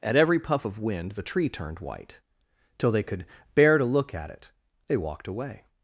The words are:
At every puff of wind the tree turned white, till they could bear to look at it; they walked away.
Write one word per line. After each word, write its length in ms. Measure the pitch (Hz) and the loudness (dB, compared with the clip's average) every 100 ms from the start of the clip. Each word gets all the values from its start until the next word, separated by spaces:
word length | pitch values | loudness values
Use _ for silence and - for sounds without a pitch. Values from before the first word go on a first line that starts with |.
At 120 | 110 | 2
every 240 | 127 160 170 | 4 4 2
puff 260 | 160 139 | 0 -2
of 140 | 107 104 | -2 -4
wind 340 | 110 92 87 | -4 -4 -4
the 100 | 104 | -8
tree 280 | - 185 156 | -4 -2 -2
turned 300 | - 78 90 | -4 -10 -8
white, 400 | 73 50 - - _ _ _ _ _ - | -10 -12 -16 -20 _ _ _ _ _ 0
till 140 | 123 | 2
they 120 | 107 | 2
could 220 | - 95 85 - _ | -2 -8 -8 -20 _
bear 240 | - 151 156 | 6 6 6
to 60 | |
look 300 | 120 139 135 | 4 0 -2
at 160 | 82 78 | -10 -12
it; 220 | - - _ _ _ _ | -14 -20 _ _ _ _
they 80 | 131 | -2
walked 320 | 78 76 - | -2 -8 -10
away. 380 | 101 135 107 _ _ | -8 -10 -12 _ _